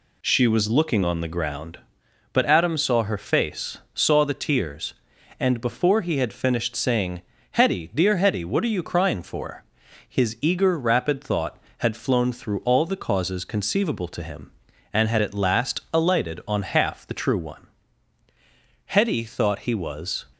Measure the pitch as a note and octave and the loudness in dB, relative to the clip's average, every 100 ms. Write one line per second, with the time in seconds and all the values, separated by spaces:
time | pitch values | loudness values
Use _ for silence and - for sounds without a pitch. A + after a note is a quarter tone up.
0 | _ _ - - B2 A2 G#2 B2 D#3+ G#2 | _ _ -2 2 4 2 2 0 2 2
1 | F2 E2+ E2 E2 D2+ D2 D#2+ - _ _ | 2 0 -2 -2 -4 -4 -10 -14 _ _
2 | _ _ _ C3 B2+ D#3 E3+ D#3+ - A#2+ | _ _ _ -2 4 2 2 -2 0 0
3 | G#2 G#2 - D3+ E2 - - - _ - | 2 -4 0 0 0 -6 -12 -12 _ -4
4 | - D3+ C#3+ C3+ - C3+ D#2+ D2 - - | 2 4 2 -2 0 0 -2 -6 -12 -14
5 | _ _ _ - C3 A#2+ A#2+ - F3 G#3+ | _ _ _ -4 0 0 -2 0 2 2
6 | F3 C#3+ B2 - C3 B2 - - - A#2 | 0 0 -2 0 0 0 -2 -2 0 0
7 | F#2 F2 _ _ _ - B3 G2+ E2 A2+ | 0 -4 _ _ _ 2 2 2 -4 0
8 | G3 F#3 F#3+ G#2+ E2+ C3 A#3 G#3 - F3 | 2 4 2 0 -2 -2 0 -2 0 0
9 | F#3+ G2+ - E2 - - _ _ _ - | 2 -2 -4 -6 -6 -10 _ _ _ -20
10 | _ - A#2 G#2+ D#3 F3+ F#3+ E3+ A#2 A#2+ | _ 0 0 0 -2 2 2 2 2 2
11 | C3+ C#3 - F#2 D#2+ - _ _ A#2 G#2+ | 0 -4 -2 -2 -2 -8 _ _ -2 -2
12 | - B2 B2 A#2+ - G2+ - B2+ E3 F#3+ | 0 2 2 -2 -4 -2 2 2 2 -4
13 | - G2 F#2 F#2 - G#2+ - G3 F#3 A2 | 0 0 0 -4 -4 -4 -2 -2 0 -2
14 | F2 - E2 D2 D#2 _ _ _ _ G#2 | -6 -6 -8 -10 -14 _ _ _ _ 0
15 | A2 A2+ G#2 G2+ F#2 G2+ B2 - _ E3 | 2 2 0 0 2 2 0 -8 _ 0
16 | E3 F3+ E2 E2 - G#2 G2 D#3+ G#2 - | 2 0 -2 -8 -2 -2 0 0 0 -4
17 | - - - G#2 D#2+ C#2+ - _ _ _ | -10 -4 0 0 -2 -12 -20 _ _ _
18 | _ _ _ _ _ _ _ _ _ G3 | _ _ _ _ _ _ _ _ _ 2
19 | A#3 B2 A2 - G#2+ G2+ - A2 D#2+ D2 | 2 0 -4 0 0 2 -2 -2 -4 -6
20 | F2+ - - | -8 -8 -10